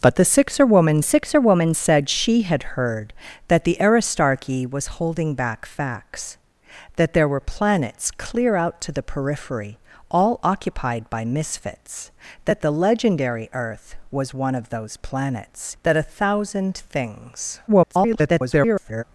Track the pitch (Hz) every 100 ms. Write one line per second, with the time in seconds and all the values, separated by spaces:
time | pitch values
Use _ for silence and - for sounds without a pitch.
0 | 180 180 180 - 277 - 262 202 160 151
1 | 151 302 - 302 233 175 165 160 - 151
2 | 139 - - 233 190 143 - - 123 110
3 | 107 - - - - 170 170 - 202 233
4 | - - 147 135 - 131 127 139 - -
5 | 165 165 160 131 120 110 - - 139 113
6 | _ - - - _ _ _ - - -
7 | 160 175 151 139 - - 208 196 120 -
8 | - - - 233 240 196 170 - - 143
9 | - 147 139 147 - 120 104 113 _ -
10 | - 170 208 - 170 196 - - 127 117
11 | 113 113 113 139 156 - - - - -
12 | - _ - - - - 151 151 190 233
13 | 226 165 127 117 110 131 117 104 - -
14 | - 139 135 131 131 131 110 113 110 -
15 | - 131 139 117 - - - - 170 160
16 | 151 - 202 208 208 196 190 185 - 143
17 | 120 107 110 - - - - 208 165 180
18 | 214 220 202 170 123 151 143 202 - 113
19 | -